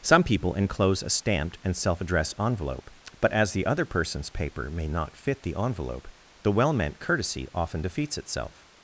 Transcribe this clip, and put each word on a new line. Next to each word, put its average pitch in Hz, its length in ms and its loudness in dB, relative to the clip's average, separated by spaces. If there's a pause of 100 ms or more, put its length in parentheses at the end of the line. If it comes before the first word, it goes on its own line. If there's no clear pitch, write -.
Some 170 220 6
people 90 320 2
enclose 98 480 2
a - 60 -6
stamped 85 540 0
and 92 120 0
self 87 260 0
addressed 82 380 0
envelope 92 500 -2 (320)
but 110 100 4
as 107 220 2
the 95 120 0
other 107 200 0
person's 82 460 -4
paper 71 380 -4
may 80 180 -4
not 78 280 -2
fit - 280 -4
the 80 140 -4
envelope, 80 500 -4 (360)
the 104 80 4
well 123 220 4
meant 82 260 -2
courtesy 110 540 -2
often 82 300 -2
defeats 147 360 -4
itself. - 480 -8 (180)